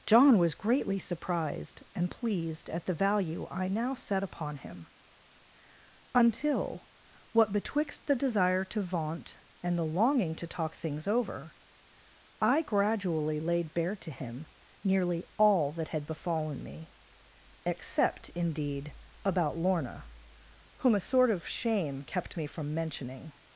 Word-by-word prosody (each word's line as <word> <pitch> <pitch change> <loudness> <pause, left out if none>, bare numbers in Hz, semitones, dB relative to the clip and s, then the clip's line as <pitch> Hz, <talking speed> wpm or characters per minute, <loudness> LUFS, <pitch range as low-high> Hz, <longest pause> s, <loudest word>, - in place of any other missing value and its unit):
John 240 +2 +9
was 170 -4 +3
greatly 215 -3 +1
surprised 170 -3 -3
and 175 0 0
pleased 170 -9 -3
at 165 +1 -4
the 185 - 0
value 195 -2 +1
I 185 +1 -2
now 230 +7 0
set 195 -5 -1
upon 150 -6 -5
him; 90 -10 -12 1.3
until, 245 +5 +3 0.5
what 225 -2 +6
betwixt 290 +11 -2
the 285 - +5
desire 190 -8 +2
to 210 +2 -2
vaunt 170 -3 -4 0.2
and 175 0 0
the 165 - 0
longing 190 - +2
to 170 - -5
talk 160 -1 -3
things 155 0 -5
over, 235 +4 -1 0.9
I 320 - +4
gradually 200 - +1
laid 170 0 -1
bare 170 +4 0
to 165 - -7
him 130 +2 -8 0.4
nearly 180 -3 +2
all 200 -9 +5
that 165 -1 -4
had 150 -2 -3
befallen 155 -3 -3
me; 75 +3 -11 0.7
except, - - 0
indeed, 150 -4 -3 0.3
about 180 -6 +1
Lorna, 165 - -1 0.7
whom 250 -4 +4
a - - +3
sort 255 +5 +4
of 180 -8 -1
shame 175 - 0
kept 165 +7 -4
me 160 -4 -3
from 150 0 -5
mentioning. 155 -3 -4
175 Hz, 135 wpm, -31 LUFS, 155-205 Hz, 1.3 s, John